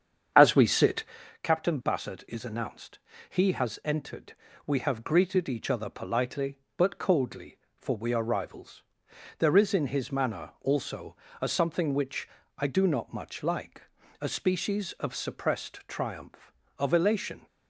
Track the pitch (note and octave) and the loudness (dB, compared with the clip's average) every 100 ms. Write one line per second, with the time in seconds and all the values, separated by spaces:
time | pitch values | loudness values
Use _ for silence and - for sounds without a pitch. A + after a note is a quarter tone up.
0 | _ _ _ - - C#3+ A2+ - D3+ - | _ _ _ 8 8 8 4 6 2 2
1 | - - - - - D#3+ - D3 A#2 F#2+ | -10 -18 -20 -12 -2 0 0 -2 -2 -4
2 | - F#2 - A#2 A#2 A2 A2+ - - - | -6 -12 -10 -10 -6 -6 -8 -10 -20 -20
3 | _ - - - G3 - B2 - D3+ D3+ | _ -20 -4 2 2 2 -2 -2 -2 -2
4 | - G2+ - - - - - C#3 - A#2 | -4 -14 -14 -20 -20 -14 -2 0 0 -2
5 | A#2 E3 F#3 F#3 D#3+ A#2 - A#2+ G#2 - | 2 2 4 0 -2 -6 -2 -2 -4 -8
6 | F#2 A2+ B2 - C#3 C#3 _ - F#3 - | -2 -2 -2 -4 -6 -6 _ 0 0 0
7 | - E3 B2+ - - _ _ _ - A2 | 2 2 2 -6 -16 _ _ _ -6 -4
8 | A#2 A#2+ A2+ G#2 F2 - - - _ _ | -2 -2 0 -2 -2 -10 -16 -20 _ _
9 | _ - - - D#3 E3+ G#3 F#3+ C3+ C#3 | _ -20 -20 0 4 6 4 0 0 -2
10 | C3 C3+ B2+ F#2 D2+ _ - C#3+ - F#2+ | -2 -2 -2 -4 -10 _ 0 0 -2 -10
11 | F2 - - - C3+ - E3+ - D#3 C#3 | -10 -16 -20 -6 -4 0 0 0 0 0
12 | C3 - - - _ - B2 F#3 F#3+ C3+ | -2 -6 -12 -20 _ -6 -2 2 2 2
13 | - A2+ - - D3+ E3 - - - _ | -2 -10 -10 -6 -4 -4 -8 -20 -20 _
14 | - _ C#3 - F#3 F3+ - G3+ F#3+ - | -20 _ -6 0 0 0 -2 -2 -4 -6
15 | C3+ - - - E3 B2+ - - - - | -6 -4 -8 -2 -2 -2 -6 -16 -12 -6
16 | B2 F2 D2 - - _ _ - C#3 E3+ | -4 -6 -14 -20 -20 _ _ -4 2 4
17 | F#3 A3 - E2 - _ | 2 0 -4 -12 -16 _